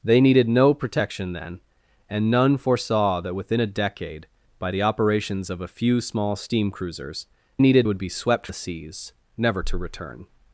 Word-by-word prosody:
They 115 +3 +6
needed 130 -3 +6
no 130 +5 +6
protection 105 -8 -4
then, 85 +2 -11 0.5
and 105 +2 0
none 130 +3 +4
foresaw 110 -8 0
that 90 0 -7
within 105 +4 -2
a 115 - +1
decade, 100 -6 -6 0.3
by 90 - -4
the 95 +2 -2
operations 105 -3 0
of 95 -1 -7
a 90 - -7
few 120 +5 0
small 105 -3 -3
steam 105 0 -2
cruisers, 90 -4 -9 0.3
needed 130 -4 +6
would 105 -2 -1
be 95 -1 -7
swept - - -1
the - - -10
seas, 80 -3 -10 0.2
never 115 -5 0
to 90 - -7
return. 85 -8 -12
105 Hz, 170 wpm, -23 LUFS, 90-120 Hz, 0.5 s, They